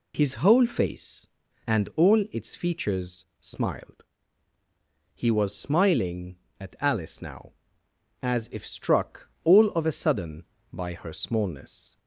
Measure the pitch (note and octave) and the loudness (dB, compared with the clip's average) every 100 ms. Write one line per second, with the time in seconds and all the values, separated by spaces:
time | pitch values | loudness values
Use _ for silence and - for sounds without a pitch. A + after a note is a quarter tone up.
0 | _ - C#3+ A2+ D#3+ B3 A#3+ - F#2 - | _ 0 0 4 4 6 4 2 -2 -2
1 | - - - _ _ _ - A2 G2 - | -10 -12 -16 _ _ _ 0 0 0 2
2 | F3+ A3 - A2+ - - F3 E3 - F#2+ | 4 4 0 -6 -8 -4 -4 -2 -2 -2
3 | F2+ - - _ - - A2 - - _ | -4 -10 -16 _ -14 -4 -4 -4 -12 _
4 | _ _ _ _ _ _ _ _ _ _ | _ _ _ _ _ _ _ _ _ _
5 | _ _ A#2+ G#2+ G2+ - - D#3 G3 D3 | _ _ 0 2 0 -2 0 2 2 2
6 | F2+ F2 F2+ F2 _ _ G2 - C#3+ A2+ | 0 -4 -8 -12 _ _ -12 -4 -2 -2
7 | D#2+ - D#2+ C2+ - _ _ _ _ _ | -6 -10 -10 -10 -16 _ _ _ _ _
8 | _ _ B2+ A#2+ A2 A2 - - - C3+ | _ _ -2 -2 -2 -8 -8 -8 2 2
9 | - - - _ - G3 G#3+ F3 D3+ - | 2 -12 -20 _ 6 6 6 2 0 0
10 | E3 A#2+ E2 D#2 - _ _ G2 F2+ E2+ | 0 0 -4 -10 -14 _ _ -6 -6 -6
11 | E2 D#2 - A2+ G2+ C#2 B1+ - - - | -6 -6 -2 0 0 -4 -10 -10 -10 -12